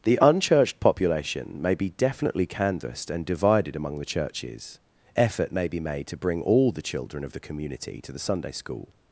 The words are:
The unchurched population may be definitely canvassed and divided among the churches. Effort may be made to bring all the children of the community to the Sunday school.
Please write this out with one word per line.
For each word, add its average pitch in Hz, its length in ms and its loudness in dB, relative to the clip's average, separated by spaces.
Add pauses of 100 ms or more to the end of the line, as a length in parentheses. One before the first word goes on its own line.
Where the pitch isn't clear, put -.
The 120 160 4
unchurched 147 580 6
population 78 800 0
may 90 140 2
be 95 160 -2
definitely 127 560 0
canvassed 80 640 -4
and 82 160 -4
divided 90 480 2
among 73 240 -6
the 71 80 -6
churches. - 720 -6 (380)
Effort 113 340 2
may 92 160 -2
be 82 140 -4
made 73 260 -6
to - 100 -10
bring 85 240 -2
all 123 300 4
the 80 160 -8
children 71 380 -6
of 69 80 -10
the 71 100 -10
community 73 600 -8
to - 100 -14
the 65 80 -12
Sunday 78 320 -4
school. - 420 -12 (180)